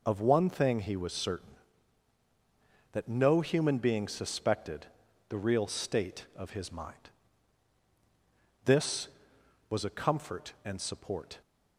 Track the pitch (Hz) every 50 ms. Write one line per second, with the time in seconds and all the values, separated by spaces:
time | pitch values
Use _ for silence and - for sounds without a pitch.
0 | _ 113 107 95 107 123 143 160 180 185 - - 143 131 120 113 101 104 101 92
1 | 87 87 - - - 104 90 - - - - - _ _ _ _ _ _ _ _
2 | _ _ _ _ _ _ _ _ _ _ _ _ _ _ _ _ _ _ - 107
3 | - - 113 123 135 139 160 170 160 - - 165 156 151 139 123 110 123 113 107
4 | 104 95 - - 98 - - - - 117 107 - - 95 78 73 - - _ _
5 | _ _ _ _ _ _ 113 101 98 113 120 113 104 101 - - - - - 117
6 | 92 87 - - - - - - 95 - - 104 90 - 87 85 80 82 - -
7 | _ - _ _ _ _ _ _ _ _ _ _ _ _ _ _ _ _ _ _
8 | _ _ _ _ _ _ _ _ _ _ _ _ _ 127 135 147 - - - -
9 | - - - - - _ _ _ _ _ _ _ _ _ 110 107 - 98 - -
10 | - 156 151 147 - - - 90 - - - _ _ 107 98 92 - - - -
11 | - - 101 82 - - - - _ _ _ _ _ _ _